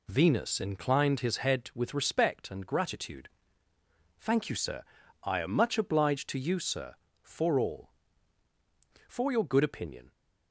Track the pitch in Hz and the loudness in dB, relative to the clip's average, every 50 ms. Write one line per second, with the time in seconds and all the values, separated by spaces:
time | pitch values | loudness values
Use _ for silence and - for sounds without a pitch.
0 | _ - 98 123 165 170 131 98 65 - - - 104 101 98 - - 127 127 139 | _ -2 2 4 6 6 6 4 0 -4 -4 -4 -4 -4 -6 -6 0 2 4 4
1 | 147 143 143 131 - 120 - - - 135 135 123 - - _ 117 120 - - 143 | 4 2 2 0 0 -2 -2 0 0 0 0 0 -2 -10 _ -4 -4 -2 -2 -2
2 | - - - - 240 160 - - - - 101 95 95 - 131 170 185 - - - | -2 0 2 2 2 2 0 -6 -12 -10 -8 -8 -6 -2 -2 -2 -2 -2 -6 -10
3 | - - 78 67 64 - _ _ _ _ _ _ _ _ _ _ _ _ _ _ | -10 -12 -12 -14 -14 -18 _ _ _ _ _ _ _ _ _ _ _ _ _ _
4 | _ _ _ _ - - 233 226 - - 120 - - - 76 62 - _ - - | _ _ _ _ -2 0 0 0 0 -2 -4 -4 -4 -4 -6 -8 -10 _ -20 -20
5 | - - _ _ - 98 95 90 82 87 101 143 226 233 - 226 202 - 156 156 | -20 -20 _ _ -4 -2 -2 0 0 0 2 2 2 2 2 -4 -2 2 2 2
6 | 151 147 147 139 - - - 135 127 156 190 180 - - - 80 67 62 - _ | 4 2 2 -2 -4 -8 -6 -4 -2 -2 -2 -2 -2 -4 -6 -6 -8 -10 -14 _
7 | _ _ _ _ _ - - - 160 170 151 131 117 87 76 65 - _ _ _ | _ _ _ _ _ -20 -6 -2 0 2 2 2 2 0 -2 -8 -16 _ _ _
8 | _ _ _ _ _ _ _ _ _ _ _ _ _ _ _ _ _ _ _ - | _ _ _ _ _ _ _ _ _ _ _ _ _ _ _ _ _ _ _ -20
9 | _ _ - - 254 277 254 233 190 135 - 135 151 139 - - 90 76 65 62 | _ _ -6 -2 -2 0 2 0 0 4 4 2 2 2 -2 -8 -8 -8 -8 -14
10 | 62 - _ _ _ _ _ _ _ _ | -18 -20 _ _ _ _ _ _ _ _